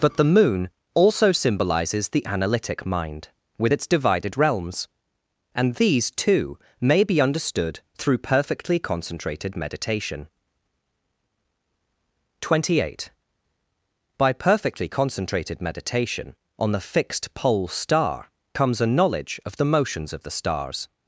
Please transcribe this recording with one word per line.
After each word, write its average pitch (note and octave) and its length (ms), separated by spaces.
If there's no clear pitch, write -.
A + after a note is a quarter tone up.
But D3 160
the D3+ 160
moon G#2+ 360
also G3+ 360
symbolizes G2 760
the - 160
analytic G2+ 640
mind, D#2+ 420
with A2+ 140
its C#3+ 120
divided G2+ 520
realms; G#2+ 500
and B2 220
these, D#3 340
too, G2 480
may D3 240
be F3 160
understood C3 640
through C3 220
perfectly C#3+ 600
concentrated E2+ 760
Meditation. D#2 720
Twenty D#3+ 360
eight. E2+ 360
By C3+ 140
perfectly C#3 560
concentrated F#2+ 720
Meditation F2 760
on A2 140
the G2+ 100
fixed - 540
pole G#2 320
star F#2 640
comes B2+ 240
a A#2 80
knowledge B2 580
of - 120
the C#3+ 80
motions C#3 480
of D2 100
the D2+ 80
stars. C#2+ 580